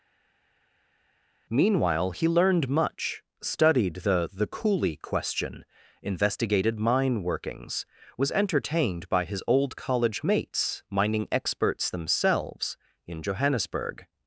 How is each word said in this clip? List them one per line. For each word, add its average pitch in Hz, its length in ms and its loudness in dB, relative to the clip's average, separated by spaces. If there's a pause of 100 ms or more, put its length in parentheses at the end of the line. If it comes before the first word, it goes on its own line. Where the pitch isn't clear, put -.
(1500)
Meanwhile 110 600 4
he 160 160 -2
learned 170 420 4
much, - 540 -2 (180)
studied 127 540 2 (120)
the 87 260 2
the 98 160 0
coolie 113 520 0
question, 76 640 -6 (380)
investigated 101 720 0
mine 120 460 2
workings, 69 640 -6 (300)
was 135 160 0
entertained 147 760 0
by 90 140 2
his 95 220 -6
old 135 300 2
college 120 460 -2
mates - 640 -2
mining 107 420 0
experts - 600 -2
themselves 87 880 -2 (300)
in 82 140 -6
Johannesburg. 98 840 -2 (220)